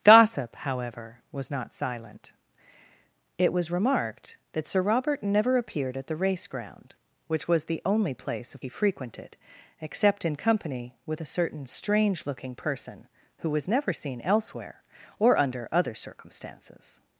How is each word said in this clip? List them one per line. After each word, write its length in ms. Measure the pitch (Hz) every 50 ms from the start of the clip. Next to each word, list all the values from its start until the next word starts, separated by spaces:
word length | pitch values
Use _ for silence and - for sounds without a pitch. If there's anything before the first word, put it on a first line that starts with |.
| _
Gossip, 520 | 208 220 226 226 214 - 147 123 - -
however, 640 | - - 143 131 127 123 120 - 117 113 113 - - _ _
was 200 | - 139 131 -
not 240 | 147 131 120 - -
silent; 560 | - 143 127 123 117 113 107 104 - - - _ _ _ _ _ _ _ - - - - - - _ _ _ _ _ _ _ _
it 160 | - 185 - 120
was 160 | 180 170 151
remarked 640 | 170 180 202 254 277 165 120 113 110 - - - - _ _ _ -
that 140 | 156 151
Sir 140 | - - 190
Robert 400 | 180 202 220 254 254 302 294 -
never 360 | - 202 202 208 214 247 254
appeared 380 | 247 233 - - 156 131 131 123
at 120 | 131 135
the 80 | - 160
race 320 | 156 185 190 190 170 -
ground, 480 | - - 127 107 90 64 - - - - _ _ _ _ _ _
which 200 | _ 160 156 -
was 180 | - 170 160 -
the 180 | - 165 - _
only 300 | 185 208 226 214 156 127
place 400 | - - 143 120 110 117 - -
of 80 | 131
he 100 | - 127
frequented, 680 | - - 208 202 - - 131 117 - - - - - _ _ - - - - - _ _
except 420 | 160 151 - - - 202 202 - -
in 120 | 165 151
company 640 | - - 226 226 208 - 151 135 123 120 123 - _ _
with 120 | 156 156 -
a 120 | 160 -
certain 340 | - - 175 - - 156 139
strange 640 | - - - - - 208 214 214 208 185 - -
looking 260 | 143 135 - - 127 127
person, 540 | - - 156 139 - - 123 104 87 - _ _ _ _ _ _ _
who 100 | - 160
was 180 | 147 151 139
never 240 | 180 214 277 294 -
seen 300 | 160 - - 147 127 120
elsewhere, 600 | 110 160 202 220 - - - 120 101 78 - - _ _ _ - - - -
or 180 | _ 214 - -
under 320 | - 143 135 120 123 120 -
other 240 | - 175 170 123 107
circumstances. 1080 | - - 107 - - - 85 - - - 95 55 50 - - - - - - - - _ _ _